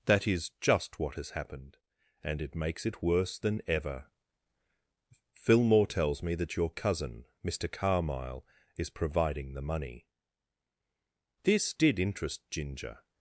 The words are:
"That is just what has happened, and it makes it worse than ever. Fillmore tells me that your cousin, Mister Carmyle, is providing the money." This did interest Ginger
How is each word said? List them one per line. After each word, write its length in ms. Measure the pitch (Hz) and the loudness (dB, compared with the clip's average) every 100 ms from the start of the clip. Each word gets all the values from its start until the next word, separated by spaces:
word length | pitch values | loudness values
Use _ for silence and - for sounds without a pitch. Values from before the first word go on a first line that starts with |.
"That 220 | - 101 110 | 4 2 4
is 240 | 90 - _ | 0 -2 _
just 380 | - 101 - - | 2 2 0 -4
what 160 | 73 | -4
has 160 | 65 71 | -4 -8
happened, 460 | 76 - 67 69 _ _ _ _ _ | -8 -8 -12 -14 _ _ _ _ _
and 180 | 76 76 | -6 -4
it 140 | 76 | -4
makes 320 | 80 80 87 117 | -4 -4 -2 -6
it 160 | - | -2
worse 360 | 85 87 92 - | 2 2 2 -2
than 260 | 107 107 - | -2 -2 0
ever. 440 | 80 76 65 - _ _ _ _ _ _ _ _ _ _ _ _ | -2 -2 -8 -12 _ _ _ _ _ _ _ _ _ _ _ _
Fillmore 540 | _ - 117 117 110 101 | _ 4 6 8 6 6
tells 360 | - 76 73 | 2 0 0
me 120 | 87 85 | -4 -2
that 200 | 82 - | -2 -2
your 140 | 82 | -2
cousin, 560 | - 107 80 69 57 - _ | 0 -2 0 -4 -8 -18 _
Mister 260 | 90 - 85 | -8 -4 -6
Carmyle, 760 | - 98 92 80 65 65 65 _ _ _ - | -2 2 2 0 -2 -6 -10 _ _ _ -8
is 140 | 85 | -8
providing 600 | - 82 82 80 71 67 | -4 0 2 2 0 -8
the 100 | 67 | -8
money." 440 | 71 80 67 60 _ _ _ _ _ _ _ _ _ _ _ _ _ _ | -4 -4 -4 -10 _ _ _ _ _ _ _ _ _ _ _ _ _ _
This 300 | - 208 - | 4 4 2
did 280 | - 156 95 | 2 4 4
interest 440 | 92 - 78 - _ | 0 -2 -6 -6 _
Ginger 540 | 80 73 67 60 55 _ _ | -6 -6 -6 -10 -12 _ _